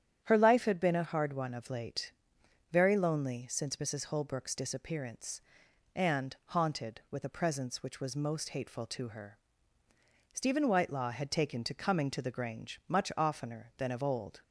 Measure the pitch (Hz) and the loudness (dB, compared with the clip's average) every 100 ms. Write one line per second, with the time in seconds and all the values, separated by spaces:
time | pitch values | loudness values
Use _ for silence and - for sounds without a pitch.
0 | _ _ - 214 220 247 - 175 180 170 | _ _ 4 8 8 8 4 2 4 2
1 | 160 160 147 135 127 123 - 123 113 - | 0 0 0 -2 -4 -6 -6 -6 -4 -6
2 | - _ _ _ _ _ _ 170 190 208 | -8 _ _ _ _ _ _ 4 6 6
3 | 175 156 135 120 127 - 143 - 147 143 | 4 2 0 -4 -6 -4 -4 -4 -4 -4
4 | - 156 139 131 - - 135 131 - 160 | -2 -2 -2 -4 -4 -6 -4 -6 -6 -6
5 | 127 107 - - _ - _ _ _ - | -6 -8 -12 -12 _ -20 _ _ _ 0
6 | 185 139 131 - _ 175 160 143 113 110 | 2 2 -2 -10 _ 0 0 -2 -8 -10
7 | _ 139 135 - 170 139 127 - 131 - | _ -8 -8 -2 0 0 -6 -6 -10 -6
8 | 135 135 147 156 - 143 - - 113 - | -6 -2 -2 -2 -4 -6 -6 -8 -8 -6
9 | 120 107 104 107 _ _ _ _ _ _ | -8 -8 -14 -16 _ _ _ _ _ _
10 | _ _ _ - 254 277 285 185 - 139 | _ _ _ -2 0 2 4 4 4 -2
11 | 123 117 143 - 147 127 117 - - 180 | -4 -4 -2 0 0 -2 -6 -4 0 2
12 | 139 - 127 120 120 113 120 - - 180 | 0 -2 -6 -4 -6 -6 -12 -16 0 0
13 | 202 - 156 147 117 113 117 - 131 123 | 0 0 0 0 -10 -12 -16 -4 -4 0
14 | 139 123 95 - _ | 0 0 -4 -14 _